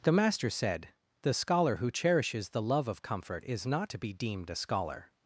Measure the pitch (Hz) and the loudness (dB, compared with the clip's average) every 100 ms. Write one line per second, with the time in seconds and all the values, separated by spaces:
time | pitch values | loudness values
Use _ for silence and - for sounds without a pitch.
0 | - 180 220 - 117 - 107 82 - _ | 6 6 4 2 -2 0 -2 -2 -6 _
1 | _ _ 139 127 - 175 165 90 120 - | _ _ -2 -2 2 4 4 2 -2 2
2 | 170 170 123 113 98 117 110 143 123 95 | 4 4 2 -4 -4 -4 0 0 0 -6
3 | - 101 - 85 - 117 127 147 208 101 | -4 -6 -4 -8 -4 -4 -2 -2 -4 -6
4 | 110 95 117 98 85 85 - 98 85 67 | -8 -4 -4 -4 -6 -8 -2 -2 -2 -8
5 | - _ | -14 _